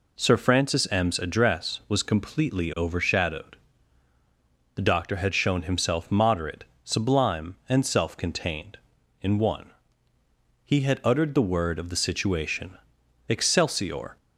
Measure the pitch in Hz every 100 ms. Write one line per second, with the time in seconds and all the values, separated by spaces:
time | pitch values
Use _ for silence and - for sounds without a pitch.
0 | _ - - 117 - 127 139 135 - 92
1 | 90 87 90 107 117 82 - - _ 104
2 | - 107 - - 156 92 85 78 85 85
3 | - 101 85 76 - - _ _ _ _
4 | _ _ _ _ _ _ _ - 98 87
5 | - 95 98 - 101 90 85 92 - 85
6 | - 101 113 98 76 - - _ - -
7 | 113 135 123 80 80 98 - 131 135 -
8 | 82 - 90 - 90 76 101 - _ _
9 | _ _ 95 104 107 73 - _ _ _
10 | _ _ _ _ _ _ _ 143 135 131
11 | 120 131 160 143 98 87 85 85 87 90
12 | - 87 101 85 76 - - - _ _
13 | _ _ - 113 - - 160 - 92 73
14 | - - _